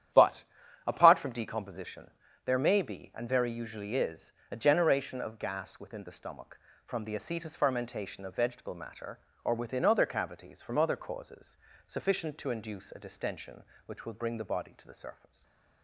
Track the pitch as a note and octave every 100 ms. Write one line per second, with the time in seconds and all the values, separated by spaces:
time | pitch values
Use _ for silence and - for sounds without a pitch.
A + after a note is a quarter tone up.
0 | _ - A2+ - - - - - - -
1 | E3+ F3 C#3+ A#2 G#2+ A2+ G2 F2+ F2+ -
2 | - _ _ _ - C3 D3+ G3+ C#3 F2
3 | - G#2+ A#2 B2+ A#2+ A#2 A2+ A2 G2+ B2+
4 | F#2+ D#2+ - _ _ A2+ D3 D#3+ E3 C#3
5 | - C3 G#2 A2 G2+ F#2+ G2 - G2+ G#2+
6 | F2+ - F#2 C#2+ B1 - - - - A#2+
7 | G#2+ G#2 - E3+ D#3+ - C#3 B2+ A#2+ A2+
8 | G2 - G2 F#2 B2 - - F2 D2 -
9 | - A#2+ _ _ A2+ A#2 A#2+ B2+ F3 A3
10 | D#3 A2+ F2+ F2 D#2 D2 - B2+ D#3 C#3
11 | - E2+ - - - - _ - - C3+
12 | - - D#3+ C3+ C#3+ A2+ A2 G2+ - -
13 | G2 - A#2 F#2 - - - - - A2
14 | A2+ G#2 A#2 A#2 G2 F#2+ F2 - - -
15 | B1 - _ - _ _ _ _